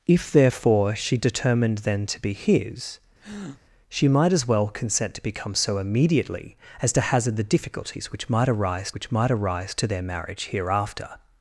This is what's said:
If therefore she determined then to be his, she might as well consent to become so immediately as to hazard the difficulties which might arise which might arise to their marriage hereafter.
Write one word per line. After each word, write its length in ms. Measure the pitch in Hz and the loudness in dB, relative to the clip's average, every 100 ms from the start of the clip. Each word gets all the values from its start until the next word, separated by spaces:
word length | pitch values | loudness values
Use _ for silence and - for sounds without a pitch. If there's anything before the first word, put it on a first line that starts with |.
| - | 4
If 240 | 175 - | 2 6
therefore 640 | 151 131 - 120 104 101 | 6 6 4 4 4 2
she 220 | 104 - 123 | -2 -2 0
determined 640 | 123 - 131 120 117 104 | 0 0 0 2 2 0
then 280 | 107 101 101 | -2 -2 -4
to 120 | - | -4
be 140 | 101 | -6
his, 640 | 98 - 165 95 127 - - _ _ - 208 180 139 _ _ _ | -2 2 2 2 -8 -12 -16 _ _ -16 -12 -12 -14 _ _ _
she 200 | - 143 | 0 4
might 260 | 135 175 | 4 4
as 140 | 180 120 | 2 2
well 200 | 107 104 | 2 0
consent 460 | - 117 - 107 | -2 -4 -2 -4
to 80 | - | -4
become 320 | 110 - 107 | -8 -6 -6
so 240 | 98 - 101 | -4 -2 -2
immediately 800 | 98 113 160 147 - - 78 _ - - | 0 2 4 2 0 -8 -12 _ -20 -4
as 100 | 120 | 0
to 80 | - | 0
hazard 360 | - 127 117 110 | 2 0 0 -2
the 60 | |
difficulties 680 | 107 170 - - - - - | 0 0 0 -10 -10 -12 -10
which 200 | - - | -10 -2
might 180 | 117 127 | 2 2
arise 420 | 107 95 90 95 | 2 0 -2 -8
which 200 | - - | -10 -4
might 180 | 110 123 | 0 2
arise 420 | 117 101 90 95 - | 2 0 -4 -6 -4
to 120 | 110 | -2
their 140 | 92 | -2
marriage 460 | 90 87 82 92 - | -4 -6 -8 -10 -6
hereafter. 600 | 101 90 101 104 - - - _ _ | -4 0 0 -2 -8 -12 -14 _ _